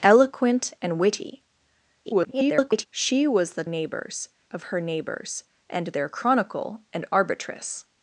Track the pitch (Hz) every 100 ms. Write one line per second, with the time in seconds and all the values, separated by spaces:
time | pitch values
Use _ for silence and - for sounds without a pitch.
0 | 202 226 269 - 247 247 - - 180 165
1 | 196 - - - _ _ _ _ _ _
2 | - 208 - 262 277 302 269 220 - -
3 | - 262 294 214 170 - 165 165 160 -
4 | - - - _ _ 170 - 180 165 160
5 | - - - - _ _ _ 180 165 147
6 | 139 - 233 262 - - - 214 _ 170
7 | - 190 185 - - - - - - _